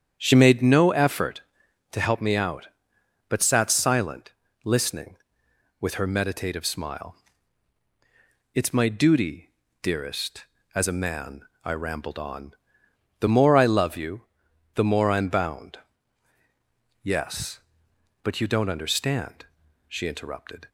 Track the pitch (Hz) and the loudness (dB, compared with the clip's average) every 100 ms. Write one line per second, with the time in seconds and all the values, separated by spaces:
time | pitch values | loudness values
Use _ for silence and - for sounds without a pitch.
0 | _ _ - 131 131 123 127 139 175 - | _ _ 6 8 8 6 4 4 4 2
1 | 143 - 73 - _ _ _ _ _ - | 0 0 -6 -6 _ _ _ _ _ -4
2 | 113 113 107 104 95 69 - _ _ _ | -2 0 0 0 -2 -6 -16 _ _ _
3 | _ _ _ 110 - 120 110 - 135 127 | _ _ _ -2 2 2 2 0 0 0
4 | 90 64 - _ _ _ 107 120 - 76 | -2 -8 -18 _ _ _ -2 0 0 -6
5 | 71 - _ _ _ _ _ _ 92 - | -14 -20 _ _ _ _ _ _ -6 -4
6 | 98 98 98 - 95 85 - - 76 69 | -2 0 -2 -4 -6 -6 -6 -6 -8 -10
7 | 82 - _ _ _ _ _ _ _ _ | -14 -20 _ _ _ _ _ _ _ _
8 | _ _ _ _ _ 131 - 123 113 107 | _ _ _ _ _ -4 0 2 0 4
9 | 151 151 87 92 _ _ _ _ 92 80 | 4 4 2 -6 _ _ _ _ -4 -4
10 | 71 - - - - _ _ 98 95 90 | -6 -10 -10 -12 -20 _ _ -4 -2 -2
11 | 90 78 67 69 - _ 85 80 80 78 | -4 -6 -10 -16 -20 _ -8 -6 -6 -6
12 | 73 73 73 69 71 _ _ _ _ _ | -8 -10 -10 -10 -16 _ _ _ _ _
13 | _ _ 107 117 143 139 123 107 87 87 | _ _ 2 6 6 6 6 4 0 -4
14 | 80 110 _ _ _ _ _ - 107 104 | -8 -10 _ _ _ _ _ -2 2 2
15 | 104 101 95 98 85 71 - - _ _ | 2 2 0 -2 -2 -6 -16 -20 _ _
16 | _ _ _ _ _ _ _ _ _ _ | _ _ _ _ _ _ _ _ _ _
17 | 98 90 67 - - - _ _ _ _ | -2 -2 -2 -8 -10 -12 _ _ _ _
18 | _ _ 107 - 107 110 101 82 80 - | _ _ -6 -4 -2 0 -2 -4 -4 -4
19 | 135 139 80 - - _ _ _ _ - | -2 -4 -6 -14 -20 _ _ _ _ -8
20 | 85 73 73 67 - 87 - | -8 -8 -12 -14 -14 -20 -20